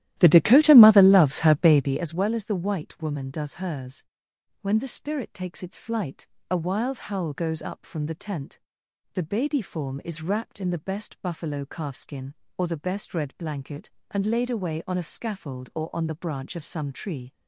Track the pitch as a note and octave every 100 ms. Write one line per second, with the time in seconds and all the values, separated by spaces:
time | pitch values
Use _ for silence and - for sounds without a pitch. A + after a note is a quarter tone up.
0 | _ _ E3 E3+ - C4+ D4+ C#4 A3 G3+
1 | F#3+ G3 C#3+ - D#3+ D3+ E3 D3 C#3 C3+
2 | E3 E3 G3+ A3+ - F#3+ F#3+ F#3+ - -
3 | D#3 C#3+ C3+ D#3 D3 - F#3 C#3+ B2+ -
4 | _ _ _ _ _ _ G3 G#3+ C4 -
5 | C#4+ D4+ - - F3+ - F3+ - - A3+
6 | D3 - - _ _ F3+ D#3+ G3+ B3 C4+
7 | - G3 E3 C#3+ E3 D#3+ F3+ D#3+ - D#3
8 | D3+ D#3+ - F3 C#3 - _ _ _ _
9 | _ - D#3 G#3 C#4+ C#4+ - E3 C3+ C3+
10 | - D#3 D#3+ G#3 A3+ - F#3 F3 - G3+
11 | - - F#3 E3 D#3 C#3+ C#3 - D3 C3+
12 | - C#3 C3 - _ - F3 D#3 F3+ G3
13 | - E3+ D3 _ D#3+ C#3+ - C#3+ - _
14 | _ G3+ G3+ A#3 B3 A3+ F3+ D#3+ - F#3
15 | E3 - A3+ G3+ D3 B2+ B2+ - D#3+ E3+
16 | D#3+ D#3 E3+ C#3 D3 F3 - E3 C#3+ -
17 | G#3 C#3+ B2 _